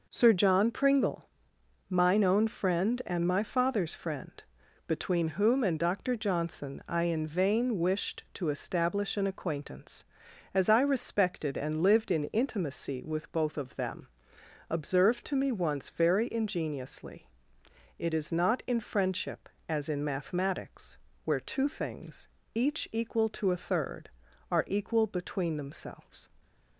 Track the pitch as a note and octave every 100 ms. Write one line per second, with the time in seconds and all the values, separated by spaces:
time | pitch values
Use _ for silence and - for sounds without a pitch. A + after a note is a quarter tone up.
0 | _ - A#3+ F#3 G3 F#3 A3+ - C#4 C#4
1 | F3+ - - _ _ _ _ _ _ F3+
2 | F3+ G#3 F#3+ G3+ A3 - F#3+ E3+ G3+ A#3+
3 | - F3 F3 F#3 A3 C4 B3+ A#3+ E3 -
4 | E3+ C#3+ - - - _ _ _ - D#3+
5 | - F3 D#3+ E3 G#3+ C4+ G#3+ D#3+ E3+ G3
6 | - A#3+ G#3 F3 E3+ - C#3 C#3 - E3+
7 | E3+ D#3+ D#3 D#3+ F#3+ A3 B3+ G3+ E3+ G3
8 | - - _ - D#3+ D3 - F3 E3+ G3+
9 | G3+ - G3 G3 F3 C#3+ - C3+ - -
10 | - _ - - - F#3+ F#3 A3 C#4+ C4
11 | - - F3+ - D3 C3+ D3+ D#3 F3+ G#3+
12 | - E3 D3 G#3+ C4+ G#3 D#3+ - - C3
13 | - D#3 - E3 D#3 D3+ B2+ - A#2+ -
14 | C3+ _ _ - - - - E3 - F#3
15 | F#3+ B3 - C4+ C#4 G#3 E3+ C#3+ - -
16 | E3 F#3+ A#3 A#3 G#3+ F3 D#3 C#3+ B2+ -
17 | D3 E3+ _ _ _ - - - - -
18 | E3+ D#3+ D3 E3 F3+ B3 - A#3+ - G#3
19 | F#3 F#3 - - - _ - D#3 D3 C#3+
20 | D3 C#3 - F3 F#3+ D#3 G2+ - - -
21 | - _ - C#3 - - C#4+ - C#3 A2
22 | D#3 - - _ _ A3+ C4 - - A3+
23 | A3+ A#3 A3 - G3 F3+ - F3 C#3 -
24 | - - - - _ E3+ - G3+ - A3+
25 | A3 F3+ - - E3+ D3+ C#3 - - -
26 | _ - - - _ _ _